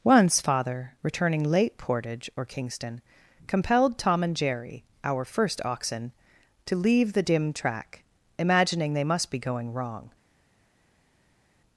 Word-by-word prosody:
Once, 225 -11 +8
father, 125 -2 -2
returning 155 0 0
late 180 +9 +2
Portage 115 -1 -5
or 130 - -5
Kingston, 120 -2 -8 0.5
compelled 240 +6 +3
Tom 175 -3 +2
and 170 -1 -1
Jerry, 125 -4 -3 0.2
our 135 -2 -2
first 210 - -1
oxen, 120 -1 -5 0.5
to 190 - -1
leave 220 +3 +3
the 200 - +3
dim 160 -4 +1
track, 115 -6 -6 0.3
imagining 175 -3 +3
they 145 -1 0
must 165 +2 0
be 135 - -4
going 120 -1 -5
wrong. 120 -4 -8
150 Hz, 125 wpm, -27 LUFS, 125-180 Hz, 0.5 s, Once